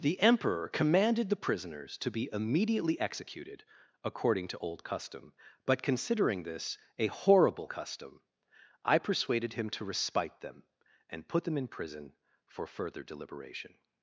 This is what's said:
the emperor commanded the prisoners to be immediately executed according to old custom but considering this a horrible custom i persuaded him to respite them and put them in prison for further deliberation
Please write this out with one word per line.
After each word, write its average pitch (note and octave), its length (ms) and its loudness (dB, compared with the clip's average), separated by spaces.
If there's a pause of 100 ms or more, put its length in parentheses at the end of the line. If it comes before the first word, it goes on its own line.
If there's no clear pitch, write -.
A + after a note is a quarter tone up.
the D#3+ 180 2
emperor A#2+ 480 4
commanded G3 600 4
the G3 60 2
prisoners E2+ 600 -4
to - 120 -4
be A#2 220 -2
immediately E3 720 0
executed - 640 -6 (400)
according G#2 420 0
to - 120 -10
old E2+ 260 -6
custom D2 480 -8 (320)
but C3 180 2
considering B2+ 640 0
this E2 340 -8 (200)
a A2 100 2
horrible D#3+ 580 6
custom D2 560 -10 (640)
i D3 140 4
persuaded A#2+ 560 0
him A2 160 -2
to - 160 -6
respite - 560 -2
them C#2 220 -12 (440)
and D#2+ 200 -10
put - 180 0
them D#3 160 -2
in C3 80 -4
prison D2+ 480 -10 (320)
for - 180 -8
further E2 380 -8
deliberation C#2+ 720 -12 (260)